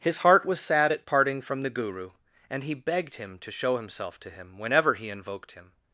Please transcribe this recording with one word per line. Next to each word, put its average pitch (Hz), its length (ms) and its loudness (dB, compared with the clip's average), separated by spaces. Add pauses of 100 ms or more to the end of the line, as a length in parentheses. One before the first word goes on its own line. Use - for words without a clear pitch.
His 165 180 0
heart 185 280 6
was 185 120 -2
sad 151 340 2
at 147 140 -2
parting 139 360 2
from 135 180 -6
the 139 100 -4
Guru, 98 420 -6 (380)
and 135 140 -6
he 151 100 -6
begged 160 420 -4
him 98 240 -12
to - 120 -14
show 127 240 0
himself 104 460 -8
to - 80 -14
him 92 280 -18
whenever 131 360 4
he 107 160 -8
invoked 101 420 -10
him. 90 220 -20 (200)